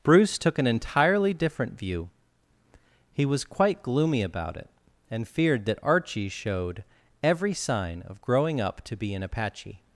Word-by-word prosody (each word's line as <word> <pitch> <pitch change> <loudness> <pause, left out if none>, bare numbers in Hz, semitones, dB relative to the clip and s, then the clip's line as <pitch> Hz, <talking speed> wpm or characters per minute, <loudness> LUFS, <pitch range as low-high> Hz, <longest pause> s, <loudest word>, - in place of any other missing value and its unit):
Bruce 190 +7 +7
took 165 - +1
an 145 - +2
entirely 155 - +4
different 160 - -3
view. 90 -3 -6 1.0
He 140 - +1
was 140 -1 0
quite 195 +4 +1
gloomy 135 -1 +2
about 80 -3 -6
it - - -14 0.4
and 115 0 -5
feared 145 -5 +2
that 110 -2 -1
Archie 145 - +1
showed 95 -1 -5 0.4
every 180 +6 +2
sign 90 - -3
of 95 +2 -16
growing 135 +2 +2
up - - -4
to 115 - -8
be 105 -1 -5
an 95 - -6
Apache. 95 - -7
130 Hz, 155 wpm, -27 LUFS, 100-160 Hz, 1.0 s, Bruce